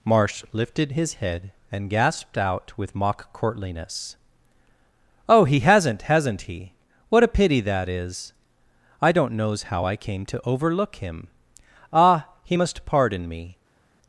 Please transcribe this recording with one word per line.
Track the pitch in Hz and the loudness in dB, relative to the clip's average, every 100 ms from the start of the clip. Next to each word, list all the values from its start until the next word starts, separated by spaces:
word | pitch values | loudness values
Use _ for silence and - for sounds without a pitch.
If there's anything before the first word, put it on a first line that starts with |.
Marsh | 113 110 104 - - | 2 2 2 -4 -10
lifted | 107 120 - 147 | -6 -4 -4 -4
his | 135 165 | -2 -4
head | - 95 85 95 _ _ | -4 -6 -6 -10 _ _
and | 101 101 | -10 -4
gasped | 107 127 - - - | 0 0 -2 -10 -4
out | 95 92 - - | -4 -4 -8 -10
with | 98 | -8
mock | 98 101 - - | -2 -2 -4 -12
courtliness, | - 113 113 95 82 80 - - - _ _ _ _ _ _ _ _ _ _ - | -6 -6 -4 -10 -10 -12 -12 -14 -18 _ _ _ _ _ _ _ _ _ _ 4
"Oh, | 220 | 6
he | 147 143 | 6 4
hasn't, | 135 208 156 104 | 6 4 4 -4
hasn't | - 156 143 98 | 0 0 0 -6
he? | - 87 92 _ _ _ _ | -10 -14 -14 _ _ _ _
What | 220 | 4
a | 233 | 4
pity | 196 196 135 | 4 2 2
that | 101 98 90 | 0 -4 -4
is. | 90 90 90 - _ _ _ _ _ _ _ | -6 -6 -10 -16 _ _ _ _ _ _ _
I | 156 | 2
don't | 175 127 110 | 4 0 -2
knows | 107 104 | -2 -4
how | - 90 | -4 -2
I | 92 107 | -2 -4
came | - 95 98 | -6 -8 -8
to | 123 | -6
overlook | 123 131 165 175 202 - | -4 -2 -2 -2 -4 -8
him. | 92 82 - _ _ _ _ _ _ | -12 -12 -16 _ _ _ _ _ _
Ah, | 156 175 165 - _ | 4 6 6 -2 _
he | - | -4
must | 175 180 - - | 0 0 -4 0
pardon | 143 123 95 85 | 2 2 0 -8
me. | 82 85 - _ _ _ _ | -10 -14 -20 _ _ _ _